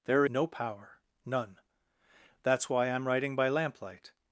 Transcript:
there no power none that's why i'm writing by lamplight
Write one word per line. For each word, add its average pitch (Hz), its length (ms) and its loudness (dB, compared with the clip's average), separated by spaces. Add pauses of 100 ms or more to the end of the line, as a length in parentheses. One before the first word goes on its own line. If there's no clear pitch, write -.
there 139 220 4
no 131 180 2
power 110 540 -10 (260)
none 117 320 -4 (840)
that's 127 280 0
why 127 200 2
i'm 127 160 -2
writing 131 300 0
by 131 140 2
lamplight 135 600 -4 (200)